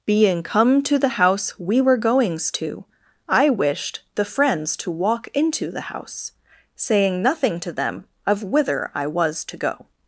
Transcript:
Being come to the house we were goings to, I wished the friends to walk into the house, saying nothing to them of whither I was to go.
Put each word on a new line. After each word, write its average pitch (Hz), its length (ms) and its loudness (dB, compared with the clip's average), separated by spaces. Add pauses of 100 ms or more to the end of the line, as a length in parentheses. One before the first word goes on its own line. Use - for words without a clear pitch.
Being 208 360 4
come 247 420 4
to 285 140 2
the 269 120 2
house 196 500 0
we 190 200 0
were 254 180 4
goings 226 540 0
to, - 340 -6 (420)
I 311 220 4
wished - 500 -2 (140)
the 208 100 0
friends 202 540 0
to - 120 -6
walk 202 440 -2
into 302 360 0
the - 120 -8
house, - 500 -12 (440)
saying 196 440 2
nothing 233 400 0
to 170 120 -8
them 127 320 -6 (220)
of 208 160 0
whither 190 520 0
I 143 120 -2
was 160 400 -2
to - 100 -12
go. - 320 -6 (180)